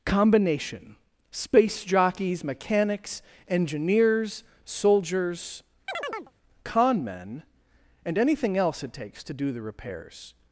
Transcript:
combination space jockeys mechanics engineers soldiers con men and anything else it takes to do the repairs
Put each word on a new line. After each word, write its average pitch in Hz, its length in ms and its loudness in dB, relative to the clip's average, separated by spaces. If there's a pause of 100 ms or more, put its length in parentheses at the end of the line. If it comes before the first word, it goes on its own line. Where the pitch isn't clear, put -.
combination 196 880 2 (380)
space - 500 4
jockeys 185 640 0
mechanics 208 760 -2 (260)
engineers 196 960 2 (220)
soldiers 180 960 0 (1000)
con 233 400 2
men 95 400 -10 (600)
and 165 120 -2
anything 233 400 2
else 175 260 0
it 127 100 -10
takes 104 300 -14
to 160 100 -12
do 139 200 -4
the 120 80 -6
repairs - 720 -12 (180)